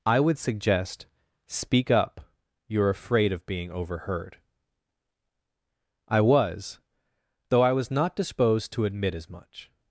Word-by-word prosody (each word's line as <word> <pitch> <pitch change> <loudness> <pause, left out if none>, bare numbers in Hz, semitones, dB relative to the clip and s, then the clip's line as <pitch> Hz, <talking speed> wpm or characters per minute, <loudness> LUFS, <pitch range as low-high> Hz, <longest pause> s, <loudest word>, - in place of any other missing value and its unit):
I 115 +3 +4
would 155 +2 +3
suggest"" 100 -7 -2 0.4
Speak 125 0 0
up. - - 0 0.3
You're 105 -2 +1
afraid 105 +1 +1
of 90 -1 -9
being 90 -2 -6
overheard." 90 -1 -7 1.7
I 110 -1 +3
was, 110 -4 +2 0.7
though 125 -1 +5
I 125 0 +5
was 130 -2 -2
not 155 +6 0
disposed 115 - 0
to 115 -3 -1
admit 100 -3 -3
as 80 -1 -12
much. - - -18
110 Hz, 125 wpm, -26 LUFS, 95-125 Hz, 1.7 s, though